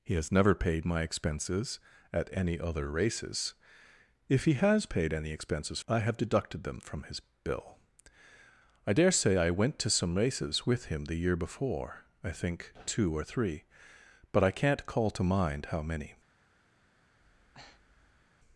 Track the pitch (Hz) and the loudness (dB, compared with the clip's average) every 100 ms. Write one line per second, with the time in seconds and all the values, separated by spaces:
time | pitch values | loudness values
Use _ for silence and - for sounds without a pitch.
0 | - 87 78 95 101 92 92 80 85 85 | 0 -2 2 6 6 4 2 0 0 -2
1 | 80 - 85 76 - 92 127 - - - | -2 -2 -4 -4 -2 -2 -4 -10 -16 -20
2 | _ 87 - 95 87 82 85 80 71 78 | _ -4 -2 -2 -2 -2 -2 -4 -2 0
3 | 113 - - - - - - - - - | 0 -2 -8 -6 -6 -10 -20 -20 -20 -20
4 | _ _ _ 135 - 131 202 214 - - | _ _ _ 0 2 2 4 2 0 0
5 | 80 78 78 78 - 80 - 76 - 113 | 0 -2 -4 -8 -6 -6 -4 -10 -2 0
6 | 110 113 113 107 - 87 - 60 - 78 | 0 -2 0 0 0 -8 -8 -10 -10 -12
7 | - - _ _ - 64 - - _ - | -10 -14 _ _ -6 -6 -8 -20 _ -20
8 | - - - - - _ _ _ - 104 | -20 -20 -20 -20 -20 _ _ _ 0 4
9 | 180 175 107 92 85 87 120 - 113 - | 6 6 4 4 4 4 0 0 -2 0
10 | 90 87 123 - 71 - - 120 - 78 | 0 2 0 -2 -4 -2 0 -2 -2 -6
11 | 73 82 87 85 85 - 135 76 60 - | -4 -2 0 0 -2 -4 -4 -4 -6 -12
12 | _ _ 95 82 87 85 - - - - | _ _ -8 -4 -4 -4 -12 -12 -6 0
13 | 92 78 73 - 104 76 _ - - - | 0 0 -4 -2 -2 -4 _ -20 -20 -20
14 | - - - 104 95 - 143 143 - 120 | -20 -20 0 4 4 4 0 0 -2 0
15 | 110 - 90 98 85 71 - 82 78 80 | 0 2 2 4 2 -2 -4 -4 -4 -6
16 | 71 - _ _ _ _ _ _ _ _ | -8 -16 _ _ _ _ _ _ _ _
17 | _ _ _ _ _ - - - _ _ | _ _ _ _ _ -20 -20 -20 _ _
18 | _ _ _ _ _ | _ _ _ _ _